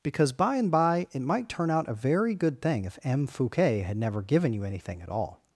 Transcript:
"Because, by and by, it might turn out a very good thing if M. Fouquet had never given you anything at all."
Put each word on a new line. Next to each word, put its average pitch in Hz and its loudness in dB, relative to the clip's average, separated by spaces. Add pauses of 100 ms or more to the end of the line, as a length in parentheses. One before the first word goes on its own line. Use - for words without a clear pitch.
"Because, 143 2
by 208 2
and 226 0
by, 170 2
it 135 -4
might 202 -2
turn 170 -2
out 160 0
a 120 -4
very 170 0
good 165 0
thing 135 0
if 90 -8
M. 135 0
Fouquet 127 2
had 95 -2
never 107 -2
given 147 2
you 104 -4
anything 95 -8
at 87 -14
all." 104 -6 (120)